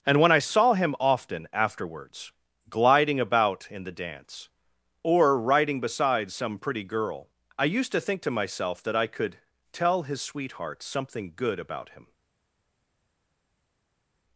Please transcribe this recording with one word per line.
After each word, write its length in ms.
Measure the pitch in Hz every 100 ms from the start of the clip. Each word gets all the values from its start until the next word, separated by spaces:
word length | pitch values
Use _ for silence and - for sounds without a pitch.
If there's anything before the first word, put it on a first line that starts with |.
And 140 | - 143
when 120 | 170
I 80 | 160
saw 340 | - 214 240
him 220 | 196 170 139
often 480 | 135 131 - 87 80
afterwards 760 | 101 107 - 90 80 65 - - _ _ _ _
gliding 500 | 113 123 143 147 139
about 480 | 110 117 104 92 -
in 140 | 104
the 80 | 92
dance, 560 | 90 87 71 64 - - _ _ _ _ _
or 340 | 165 175 151 135
riding 440 | 113 147 147 139
beside 500 | 117 - 143 120 98
some 260 | - 117 104
pretty 280 | - 117
girl, 420 | 95 113 107 73 71 _ _ -
I 60 |
used 260 | 143 220 262
to 80 | 175
think 220 | - 196
to 100 | 151
myself 500 | 117 101 - 92 90
that 120 | 113
I 120 | 110 113
could 280 | - 107 87 _ _ _
tell 300 | - 175 185
his 180 | 139 147
sweetheart 600 | - 147 135 - 82 73
something 520 | - 139 135 120 92
good 240 | 80 123 90
about 300 | 78 73 -
him. 180 | - 58 _ _ _ _ _ _ _ _ _ _ _ _ _ _ _ _ _ _ _ _ _ _